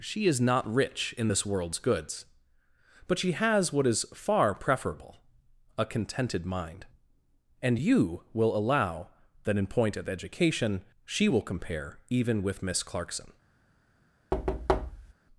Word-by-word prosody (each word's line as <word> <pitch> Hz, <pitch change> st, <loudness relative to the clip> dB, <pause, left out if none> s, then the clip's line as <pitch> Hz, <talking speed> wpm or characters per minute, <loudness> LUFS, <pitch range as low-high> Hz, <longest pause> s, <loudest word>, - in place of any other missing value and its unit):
She 215 Hz, -3 st, -1 dB
is 145 Hz, -8 st, +4 dB
not 125 Hz, +1 st, +4 dB
rich 120 Hz, +6 st, 0 dB
in 115 Hz, -2 st, -1 dB
this 100 Hz, -1 st, +3 dB
world's 90 Hz, -5 st, -2 dB
goods; -, -, -1 dB, 0.8 s
but 180 Hz, 0 st, +1 dB
she 180 Hz, -1 st, +1 dB
has 210 Hz, -6 st, +3 dB
what 140 Hz, -1 st, +3 dB
is 115 Hz, -4 st, +3 dB
far -, -, +3 dB
preferable -, -, -2 dB, 0.6 s
a -, -, +2 dB
contented 105 Hz, -9 st, -3 dB
mind; 90 Hz, -1 st, -7 dB, 0.7 s
and 125 Hz, -2 st, +3 dB
you 250 Hz, -, +3 dB
will 115 Hz, -1 st, +2 dB
allow 105 Hz, -, +1 dB, 0.3 s
that, 105 Hz, -1 st, +1 dB
in 100 Hz, -, +1 dB
point 105 Hz, +1 st, +1 dB
of -, -, -8 dB
education, 100 Hz, -, 0 dB, 0.2 s
she 210 Hz, -, +2 dB
will -, -, +4 dB
compare 95 Hz, -4 st, -7 dB
even 120 Hz, -4 st, +1 dB
with 100 Hz, 0 st, -3 dB
Miss 90 Hz, -2 st, 0 dB
Clarkson." -, -, -7 dB
115 Hz, 135 wpm, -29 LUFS, 95-145 Hz, 0.8 s, is